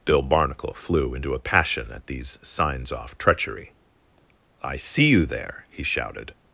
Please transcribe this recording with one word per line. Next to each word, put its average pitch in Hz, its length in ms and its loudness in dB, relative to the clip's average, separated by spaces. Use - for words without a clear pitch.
Bill 73 160 4
Barnacle 69 520 0
flew 69 400 0
into 65 200 -4
a 64 60 -4
passion - 520 -4
at - 160 -16
these 62 340 -8
signs 67 500 -2
off 58 260 -10
treachery. - 560 0
'I 67 160 -4
see 151 300 4
you 98 180 6
there,' - 440 -8
he - 140 -10
shouted. 52 500 -4